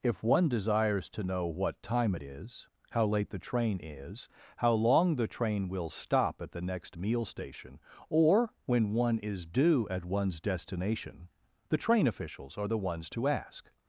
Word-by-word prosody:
If 120 -6 0
one 155 +9 +5
desires 105 -3 +1
to 105 - -6
know 90 -1 -1
what 85 +3 -3
time 115 -3 +1
it 80 - -6
is, 70 - -12 0.2
how 115 -2 +2
late 105 0 0
the 100 - -6
train 110 -3 -1
is, 80 - -11 0.3
how 120 -1 +4
long 130 +9 +5
the 115 -2 +1
train 105 -6 -2
will 90 -3 -4
stop - - 0
at - - -9
the 85 - -8
next 90 -1 -6
meal 115 +7 0
station, 110 - -10 0.3
or 170 +9 +5
when 115 -4 +2
one 115 0 +2
is 100 -4 -5
due 130 - +3
at 95 -1 -3
one's 95 -2 -2
destination, 95 0 -4 0.4
the 155 - +3
train 230 - +4
officials 70 - -6
are 105 0 -2
the 115 +1 0
ones 85 -5 -4
to 125 +5 0
ask. 145 - -4
105 Hz, 175 wpm, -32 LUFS, 90-120 Hz, 0.4 s, one